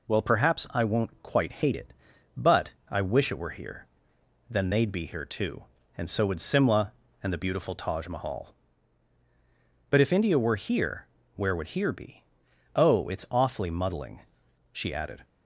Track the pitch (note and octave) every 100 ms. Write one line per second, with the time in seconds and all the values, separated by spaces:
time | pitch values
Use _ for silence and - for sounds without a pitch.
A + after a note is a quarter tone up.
0 | - G#2+ - A2 D3 E3 - B2 A2+ A2+
1 | A2+ - - A2 E2 - D3 G#2 - -
2 | _ _ _ - C#3 A#2+ - _ _ G2+
3 | F#2+ A#2+ C3+ D2 E2 - G1+ - - _
4 | _ _ _ _ _ A2+ F#2+ G#2 A2+ F#2+
5 | D#2 E2 C#2+ - F#2 - - _ _ -
6 | F2 - G2+ F2+ - C#3+ C3 G#2+ G2+ _
7 | _ _ G2 E2+ F#2 F#2 - F2+ - E2
8 | D#2+ D2+ D#2 B1 - _ _ _ _ _
9 | _ _ _ _ _ _ _ _ _ C#3+
10 | C#3 F#3 A3 D3+ A2+ G#2 - A#3+ E2 -
11 | - _ _ - G2 F2 D#2 F3+ G3 G2+
12 | - - _ _ _ _ _ - D#3+ A2
13 | C2 F#2+ - B2 C3 - F#2 E2 F#2 D#2
14 | B1 A1+ - _ _ _ _ - F2 C#2+
15 | D#2 - - _